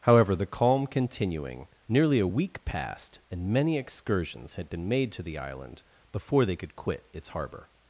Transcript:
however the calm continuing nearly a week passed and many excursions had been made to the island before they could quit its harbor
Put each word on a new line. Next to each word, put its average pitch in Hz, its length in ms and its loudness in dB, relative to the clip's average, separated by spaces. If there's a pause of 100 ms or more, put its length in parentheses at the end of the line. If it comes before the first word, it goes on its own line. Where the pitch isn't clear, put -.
however 113 340 8
the 98 120 -2
calm 135 400 2
continuing 80 800 -4 (220)
nearly 139 320 4
a 92 60 4
week 120 400 -2
passed - 540 -8 (120)
and 92 200 -2
many 147 280 2
excursions 85 720 -4
had 85 160 -10
been 87 180 -6
made 123 260 0
to 92 100 -10
the 78 160 -8
island 65 420 -12 (300)
before 131 340 2
they 90 100 0
could - 220 -8
quit - 380 -6
its 80 160 -12
harbor - 400 -10 (200)